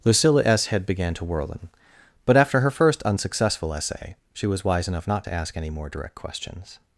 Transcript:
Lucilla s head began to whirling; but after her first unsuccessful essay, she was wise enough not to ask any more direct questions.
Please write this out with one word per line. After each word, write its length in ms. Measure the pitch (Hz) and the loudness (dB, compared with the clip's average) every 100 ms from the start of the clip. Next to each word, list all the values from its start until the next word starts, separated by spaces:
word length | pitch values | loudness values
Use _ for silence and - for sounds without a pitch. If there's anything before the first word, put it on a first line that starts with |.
Lucilla 400 | 117 110 160 147 | 4 4 6 6
s 240 | - 110 - | 4 2 2
head 180 | 104 | -2
began 280 | 95 92 87 | -2 -2 -2
to 120 | 85 | -4
whirling; 440 | 85 80 71 - - _ _ _ _ _ | -4 -4 -4 -10 -14 _ _ _ _ _
but 100 | - | 4
after 260 | 131 139 131 | 6 6 2
her 100 | 135 | 0
first 320 | - 160 147 | 4 2 4
unsuccessful 720 | 104 101 - - 107 - 80 | -2 -2 -4 0 0 0 -6
essay, 420 | 76 - - - - _ | -6 -6 -8 -12 -18 _
she 140 | - 104 | -6 -2
was 180 | 95 | 0
wise 220 | 98 87 87 | 0 0 0
enough 200 | 87 - | -4 -2
not 180 | 104 | -4
to 100 | - | -4
ask 240 | 87 82 82 | -6 -6 -6
any 120 | 78 | -8
more 200 | 76 76 | -8 -10
direct 260 | - - | -10 -12
questions. 640 | - - - - 87 95 - _ | -12 -12 -10 -12 -14 -16 -20 _